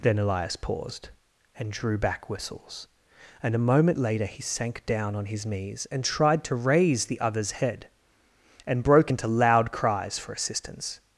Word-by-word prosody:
Then 110 -4 +3
Elias 95 -4 -1
paused, - - -8 0.5
and 105 - -7
drew 105 +1 -2
back; 105 - -3
whistles - - -9 0.6
and 115 - 0
a - - +1
moment 145 +8 +5
later 110 -5 0
he 100 - -11
sank 120 0 -4
down 105 -3 -2
on 105 -1 -5
his 105 +1 -7
knees 100 -2 -6
and 135 -2 -4
tried 155 +4 +3
to 130 - -2
raise 135 - +3
the 120 +3 -6
other's 110 -3 -1
head, - - -4 0.8
and 125 -1 -1
broke 145 +1 +7
into 125 -3 -2
loud 115 0 +5
cries - - -1
for - - -10
assistance. - - -5
115 Hz, 165 wpm, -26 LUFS, 105-130 Hz, 0.8 s, broke